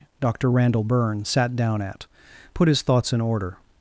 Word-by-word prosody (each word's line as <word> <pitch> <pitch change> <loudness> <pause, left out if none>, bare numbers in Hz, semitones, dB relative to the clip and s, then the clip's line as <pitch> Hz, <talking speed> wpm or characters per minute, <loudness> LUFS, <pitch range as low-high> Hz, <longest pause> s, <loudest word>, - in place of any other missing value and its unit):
Doctor 125 0 0
Randall 120 -3 +2
Byrne 110 -3 -1
sat 120 +1 0
down 110 -3 -1
at 100 0 -10 0.5
put 175 -3 +3
his 145 -3 +4
thoughts 125 -1 +1
in 115 - +1
order. 110 -5 -3
120 Hz, 175 wpm, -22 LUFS, 110-125 Hz, 0.5 s, his